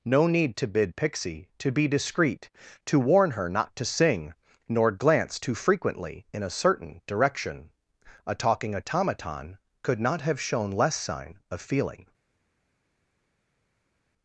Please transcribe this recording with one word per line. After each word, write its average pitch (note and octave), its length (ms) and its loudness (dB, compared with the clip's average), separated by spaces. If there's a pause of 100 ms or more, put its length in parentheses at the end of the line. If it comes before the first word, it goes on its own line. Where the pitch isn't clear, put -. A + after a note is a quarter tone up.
No C3+ 220 6
need E3+ 320 2
to B2+ 100 -2
bid G2+ 280 2
Pixie F2+ 640 -6
to C#3 120 0
be D3+ 160 2
discreet, C#3 640 0 (360)
to D3+ 140 4
warn E3+ 380 6
her F2+ 120 -2
not G2 260 -2
to B2+ 100 -6
sing, F#2+ 480 0 (340)
nor A2+ 220 4
glance B2 480 2
too - 160 -4
frequently A2 800 -2
in G#2 80 -6
a F#2+ 80 -4
certain - 560 -2
direction G2 640 -2 (560)
a - 80 -4
talking A2+ 400 0
automaton F#2+ 840 -6 (240)
could A#2+ 160 0
not C3+ 220 0
have C#3+ 200 -2
shown G#2+ 300 -2
less B2 240 2
sign D2+ 420 -8 (140)
of F2+ 100 -8
feeling. - 460 -4 (2250)